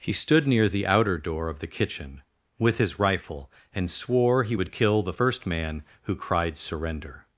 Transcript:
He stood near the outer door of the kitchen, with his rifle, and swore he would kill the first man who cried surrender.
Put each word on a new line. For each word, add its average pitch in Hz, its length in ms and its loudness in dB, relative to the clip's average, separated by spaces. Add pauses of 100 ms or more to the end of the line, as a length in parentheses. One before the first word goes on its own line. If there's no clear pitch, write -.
He 110 100 -2
stood 151 340 4
near 113 200 4
the 98 200 0
outer 98 320 4
door 80 280 -4
of 78 120 -6
the - 80 -6
kitchen, 69 560 -6 (340)
with 113 220 2
his 101 180 0
rifle, 87 540 -2 (200)
and 92 180 -2
swore 123 520 2
he 113 140 -2
would 92 200 -2
kill 107 320 2
the 90 100 -4
first 123 360 -2
man 80 380 -4 (180)
who 98 140 -4
cried 85 420 -2
surrender. 78 800 -6